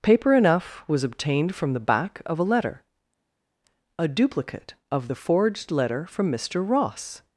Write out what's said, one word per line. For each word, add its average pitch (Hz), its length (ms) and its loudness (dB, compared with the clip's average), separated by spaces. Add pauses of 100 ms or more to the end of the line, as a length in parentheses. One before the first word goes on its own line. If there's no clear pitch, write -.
Paper 240 300 4
enough 185 540 2
was 143 160 0
obtained 147 500 -2
from 143 200 -2
the 123 60 -2
back 120 460 0
of 160 140 -4
a 180 100 0
letter, 226 320 0 (1160)
a 165 100 -2
duplicate - 680 -2 (160)
of 127 180 -2
the 131 80 -4
forged 202 560 0
letter 135 340 0
from 190 260 -2
Mister 135 300 -4
Ross. 220 640 -4 (140)